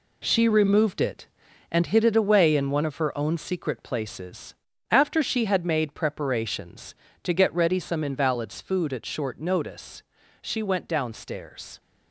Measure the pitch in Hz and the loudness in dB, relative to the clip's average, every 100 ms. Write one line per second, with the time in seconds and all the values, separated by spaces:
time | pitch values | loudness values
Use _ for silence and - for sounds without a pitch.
0 | _ _ - - 233 214 196 202 214 - | _ _ -2 2 4 4 6 4 2 0
1 | 113 - - _ _ - _ 170 151 214 | -4 -4 -20 _ _ -20 _ 0 4 4
2 | 226 214 202 208 160 147 139 143 156 - | 4 2 4 6 6 4 2 0 -2 -2
3 | 156 - 151 165 - 185 - 120 - 120 | -4 0 -2 -2 -4 -4 -4 -6 -4 -4
4 | 110 - 92 - - - _ _ _ 240 | -4 -8 -12 -14 -18 -20 _ _ _ 2
5 | 285 320 - 247 214 196 170 160 156 - | 2 -2 -2 -2 0 0 0 0 -2 -2
6 | 156 - 143 120 110 - 87 - - - | -4 -2 -2 -2 -2 -6 -10 -16 -18 -20
7 | _ _ - 175 185 175 170 185 - 160 | _ _ -4 2 2 2 2 0 -2 -2
8 | 147 135 135 120 110 - - 190 156 127 | -2 0 0 0 -6 -10 -4 -2 -2 -4
9 | - - 139 - 165 185 113 - - - | -6 -6 -6 -4 -2 -2 -2 -10 -16 -18
10 | _ _ _ _ - 226 208 185 - 156 | _ _ _ _ -8 -4 -2 -4 -2 -2
11 | 123 110 - 101 82 - - - _ _ | -2 -8 -10 -10 -10 -16 -18 -18 _ _
12 | _ | _